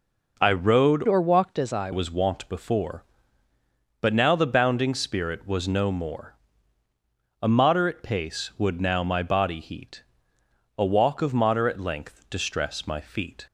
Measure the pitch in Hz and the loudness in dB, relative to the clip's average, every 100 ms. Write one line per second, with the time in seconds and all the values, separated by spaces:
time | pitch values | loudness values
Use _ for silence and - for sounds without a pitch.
0 | _ _ _ _ 101 95 95 120 143 151 | _ _ _ _ 2 2 4 4 4 2
1 | 220 190 170 175 185 - 131 113 95 92 | 2 2 4 2 2 -4 -4 -4 -4 -4
2 | 85 85 95 95 - 90 - 113 82 - | -4 0 0 -2 -10 -12 -2 -2 -2 -10
3 | _ _ _ _ _ _ _ _ _ _ | _ _ _ _ _ _ _ _ _ _
4 | 110 110 135 170 151 123 127 123 131 131 | 0 4 4 2 2 2 2 2 -2 -2
5 | - 98 82 82 101 95 90 95 101 90 | -4 -4 -4 -6 -4 -4 0 0 0 -2
6 | 82 73 - _ _ _ _ _ _ _ | -6 -8 -14 _ _ _ _ _ _ _
7 | _ _ _ _ 110 117 139 175 180 - | _ _ _ _ 2 4 4 4 0 -4
8 | - 101 80 - - - 101 87 92 90 | -6 -6 -4 -10 -12 -2 -2 0 -2 0
9 | 90 90 87 95 95 80 - 82 - - | 0 -2 0 0 0 -4 -12 -16 -14 -20
10 | _ _ _ _ _ _ _ - 98 101 | _ _ _ _ _ _ _ -2 2 4
11 | 123 143 156 123 110 113 117 - 90 76 | 2 0 -2 2 2 2 0 -2 -6 -6
12 | 73 _ _ 98 - - 73 - - 76 | -10 _ _ -8 -6 -4 -4 -6 -6 -8
13 | - - 82 - - | -6 -8 -8 -12 -20